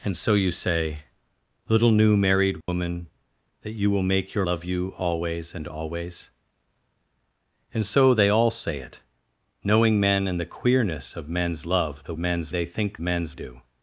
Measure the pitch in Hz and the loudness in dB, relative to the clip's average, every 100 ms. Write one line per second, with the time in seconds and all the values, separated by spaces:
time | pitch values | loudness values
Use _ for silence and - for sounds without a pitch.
0 | 104 90 - 104 95 - 92 85 80 76 | -4 -2 2 2 2 -2 -2 -2 -2 -6
1 | - _ _ _ _ _ - 113 117 107 | -14 _ _ _ _ _ 0 2 4 4
2 | 107 104 98 95 98 90 - 90 87 87 | 4 4 4 4 2 -2 -4 -2 -2 -6
3 | 82 _ _ _ _ _ 107 110 101 98 | -10 _ _ _ _ _ -12 -2 0 2
4 | 92 95 95 104 90 87 87 90 92 - | 2 0 -2 -4 -2 -2 -2 -4 -4 -2
5 | 90 82 85 85 80 80 80 78 80 85 | -2 -2 -2 -6 -8 -10 -10 -8 -6 -6
6 | 87 - - _ _ _ _ _ _ _ | -8 -12 -18 _ _ _ _ _ _ _
7 | _ _ _ _ _ _ _ 113 104 139 | _ _ _ _ _ _ _ -4 0 4
8 | 135 110 101 107 117 - - 73 64 - | 6 6 4 4 2 0 -6 -6 -10 -18
9 | _ _ _ _ _ _ 101 110 113 107 | _ _ _ _ _ _ 2 4 4 4
10 | 101 98 98 87 82 - 123 127 104 76 | 2 2 0 -4 -6 -2 0 2 0 -4
11 | - 87 76 87 87 80 80 90 78 73 | -8 -10 -4 -2 -2 -4 0 0 0 -6
12 | - 82 87 87 78 87 85 - 101 - | -8 -4 -2 -2 -2 -4 -4 -4 -6 -4
13 | 85 87 82 73 69 64 _ _ | -4 -2 -4 -8 -14 -14 _ _